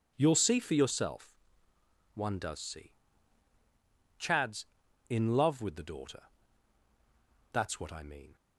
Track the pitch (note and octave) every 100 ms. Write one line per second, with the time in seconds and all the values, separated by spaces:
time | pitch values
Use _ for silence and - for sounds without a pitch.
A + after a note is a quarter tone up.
0 | _ - D3 D#3+ - B3 - D3+ C3+ -
1 | F#2 B1 - _ _ _ _ _ _ _
2 | _ - G#2 G2 E2 D#2 - - - _
3 | _ _ _ _ _ _ _ _ _ _
4 | _ _ - D#3+ B2 G#2 - _ _ _
5 | _ A2+ A2+ B2 D#3+ C3+ G#2 D#2+ E2 D2
6 | C2 - - _ _ _ _ _ _ _
7 | _ _ _ _ _ A#2 A2 - E2 D#2+
8 | D2 C#2+ C2+ D2+ _